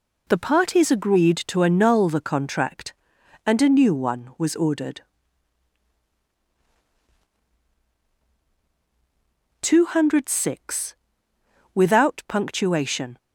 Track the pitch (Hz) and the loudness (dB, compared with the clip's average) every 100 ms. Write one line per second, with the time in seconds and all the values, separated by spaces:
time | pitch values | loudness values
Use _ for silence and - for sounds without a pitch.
0 | _ _ _ 175 - 302 370 370 311 247 | _ _ _ -2 2 0 2 0 2 0
1 | 202 196 170 170 - 185 175 180 226 226 | 2 4 4 0 -4 0 2 4 4 4
2 | 180 151 - 143 139 - 131 - - _ | 0 -2 -4 -4 -4 -4 -6 -6 -20 _
3 | _ _ _ _ - 220 277 277 254 139 | _ _ _ _ -2 2 4 4 4 2
4 | 127 123 123 - 160 - 160 143 131 - | -4 -6 -12 -6 -6 -2 -2 -2 -8 -12
5 | _ _ _ _ _ _ _ _ _ _ | _ _ _ _ _ _ _ _ _ _
6 | _ _ _ _ _ _ _ _ _ _ | _ _ _ _ _ _ _ _ _ _
7 | _ _ _ _ _ _ _ _ _ _ | _ _ _ _ _ _ _ _ _ _
8 | _ _ _ _ _ _ _ _ _ _ | _ _ _ _ _ _ _ _ _ _
9 | _ _ _ _ _ _ - 330 339 330 | _ _ _ _ _ _ 2 2 2 0
10 | 302 294 - - - 127 - - - _ | 2 0 -2 -6 -6 -8 -12 -10 -10 _
11 | _ _ _ _ _ _ _ 196 185 220 | _ _ _ _ _ _ _ 0 4 4
12 | 285 - - 202 190 - 190 165 135 - | 2 -2 -8 -6 -6 -4 -2 -2 -4 -8
13 | 127 123 _ | -10 -14 _